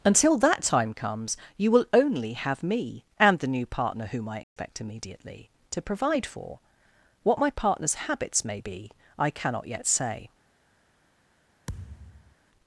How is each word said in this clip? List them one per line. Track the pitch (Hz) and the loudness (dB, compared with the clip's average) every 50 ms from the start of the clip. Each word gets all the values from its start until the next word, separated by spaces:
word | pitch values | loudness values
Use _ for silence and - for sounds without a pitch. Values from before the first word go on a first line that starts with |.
| - | 4
Until | 202 202 - - 311 320 | 6 6 6 6 6 6
that | 226 233 302 - - - | 6 4 4 4 2 0
time | - - 127 113 110 110 | 2 2 2 2 0 -4
comes, | - - 104 107 110 113 110 - - - - _ | -6 -6 -6 -6 -6 -6 -8 -8 -10 -10 -20 _
you | - 196 220 | -2 2 6
will | 220 247 - _ - | 6 6 6 _ 6
only | 240 277 294 220 135 113 110 120 | 6 6 4 0 -2 -4 -6 -6
have | - - 139 139 - - | -4 -2 -4 -2 -2 -2
me, | 170 214 247 165 117 110 120 _ _ _ _ | -2 -2 -2 -4 -6 -10 -12 _ _ _ _
and | - - 185 | 6 6 6
the | 151 - | 4 0
new | 131 131 127 123 | -2 0 -2 -2
partner | - - - 123 110 - 113 110 | -4 -4 -2 -2 -2 -2 -4 -8
whom | 107 - 120 110 | -6 -6 -6 -6
I | 110 110 110 | -6 -8 -10
expect | - _ _ - - - _ - | -12 _ _ -12 -12 -12 _ -12
immediately, | 110 107 107 113 - 95 - - - - 101 98 - _ _ _ _ _ | -10 -10 -10 -12 -12 -14 -14 -14 -16 -16 -16 -16 -18 _ _ _ _ _
to | - 175 | -8 -8
provide | - - 208 196 262 294 320 269 - | -4 -4 -4 0 0 0 2 0 -2
for. | - - - - - - - _ _ _ _ _ _ _ _ _ _ _ _ | -4 -12 -14 -14 -14 -14 -16 _ _ _ _ _ _ _ _ _ _ _ _
What | _ 208 240 | _ 2 2
my | - 285 285 | 4 2 -2
partner's | - - - 208 - - - - - | 0 0 0 0 0 0 -2 -4 -4
habits | - - - 294 - - - - - - | -2 -4 -4 -4 -4 -4 -2 -2 -2 -2
may | 113 104 104 | -2 -8 -6
be, | - 104 92 92 107 107 _ _ _ _ _ | -8 -10 -12 -12 -14 -16 _ _ _ _ _
I | - 143 151 | -2 -2 -2
cannot | - - - 143 120 110 - | -2 -2 -4 -2 -2 -2 -6
yet | 87 117 - - | -8 -10 -6 -2
say. | - - - 139 117 107 - 98 - _ _ _ _ _ _ _ _ _ _ _ _ _ _ _ _ _ _ _ _ _ _ _ _ _ _ _ - - - - - - - - - - - _ _ _ _ _ _ _ _ _ | -2 0 0 0 -2 -4 -8 -12 -18 _ _ _ _ _ _ _ _ _ _ _ _ _ _ _ _ _ _ _ _ _ _ _ _ _ _ _ -12 -10 -10 -12 -16 -16 -18 -20 -20 -20 -20 _ _ _ _ _ _ _ _ _